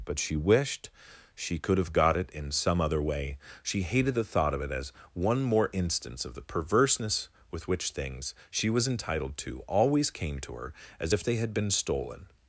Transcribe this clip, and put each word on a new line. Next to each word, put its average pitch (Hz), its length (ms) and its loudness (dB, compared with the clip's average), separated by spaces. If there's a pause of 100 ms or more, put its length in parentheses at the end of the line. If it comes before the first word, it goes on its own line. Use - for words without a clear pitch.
But 78 140 -2
she - 160 -2
wished 107 540 4 (460)
she - 240 -4
could 95 180 4
have 80 160 0
got 82 240 6
it 90 140 -2
in 73 200 -8
some 87 300 2
other 78 200 2
way 71 360 -2 (260)
she 98 200 -2
hated 127 320 0
the 117 80 2
thought 78 300 2
of 71 80 -4
it 71 100 -4
as 67 200 -6 (220)
one 107 280 0
more 113 320 4
instance 82 520 -4
of 60 80 -10
the 69 80 -12
perverseness 104 880 0 (220)
with 82 160 -8
which 92 240 -2
things 67 420 -8 (160)
she - 200 -2
was 120 180 2
entitled 78 500 -2
to 62 240 -8
always 143 480 4
came 71 300 -4
to 60 140 -10
her 60 200 -10 (260)
as 80 140 2
if 101 100 2
they 120 140 0
had 110 180 -2
been 104 160 0
stolen. 65 580 -4 (220)